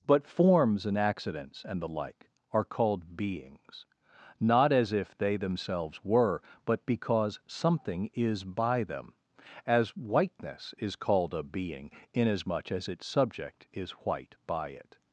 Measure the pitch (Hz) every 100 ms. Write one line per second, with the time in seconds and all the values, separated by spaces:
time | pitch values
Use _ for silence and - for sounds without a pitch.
0 | - 143 - - 180 175 123 101 104 101
1 | 104 101 110 78 67 - - 92 82 78
2 | 69 - - _ _ 110 104 - 113 98
3 | 82 87 101 87 67 67 _ - - _
4 | _ - - _ 110 120 147 135 107 104
5 | 92 - 101 101 95 92 - 90 80 -
6 | 92 113 113 82 - - - 113 - 117
7 | - 113 107 - _ - 170 165 - 87
8 | 104 - 117 104 95 92 113 127 95 71
9 | 62 _ _ - - - - 120 113 -
10 | 110 120 185 _ 80 - - - 104 -
11 | - 98 85 85 73 92 90 69 71 -
12 | - 123 117 101 95 82 - 92 95 90
13 | - 143 123 - 71 _ - 95 90 -
14 | 104 73 65 _ - 82 73 65 - -
15 | _